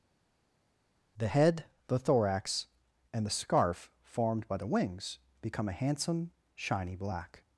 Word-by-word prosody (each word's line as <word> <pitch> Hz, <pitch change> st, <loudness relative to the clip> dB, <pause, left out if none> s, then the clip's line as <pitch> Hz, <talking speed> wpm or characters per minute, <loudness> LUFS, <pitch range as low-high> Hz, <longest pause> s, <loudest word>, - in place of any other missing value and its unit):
The 110 Hz, 0 st, 0 dB
head, 155 Hz, +5 st, +5 dB, 0.2 s
the 125 Hz, 0 st, +2 dB
thorax 105 Hz, -6 st, +3 dB, 0.4 s
and 115 Hz, -2 st, -1 dB
the 105 Hz, -, -2 dB
scarf 85 Hz, -5 st, +2 dB
formed 115 Hz, -, -1 dB
by 95 Hz, -, -2 dB
the -, -, -7 dB
wings 90 Hz, -6 st, -1 dB, 0.2 s
become 110 Hz, -1 st, -3 dB
a 95 Hz, -, -6 dB
handsome, 165 Hz, +5 st, 0 dB, 0.2 s
shiny 95 Hz, -1 st, -2 dB
black. 90 Hz, -3 st, -7 dB
110 Hz, 125 wpm, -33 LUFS, 95-130 Hz, 0.4 s, head